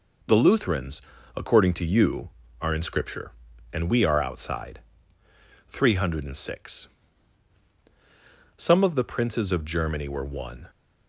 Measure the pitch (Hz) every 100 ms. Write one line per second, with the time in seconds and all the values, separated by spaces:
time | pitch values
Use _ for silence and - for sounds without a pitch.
0 | _ _ - 110 151 214 - 73 65 -
1 | - - - - - 117 92 85 85 107
2 | 90 64 60 - - - 80 80 80 76
3 | - - - - - - - 80 85 120
4 | 90 73 65 - - 60 58 - _ _
5 | _ _ _ _ _ - _ - 135 95
6 | 95 78 69 67 - - - - - _
7 | _ _ _ _ _ _ _ _ _ _
8 | _ _ - _ _ - - 180 190 143
9 | 117 - 120 117 98 90 78 82 80 78
10 | 71 69 69 69 62 60 - _ _ _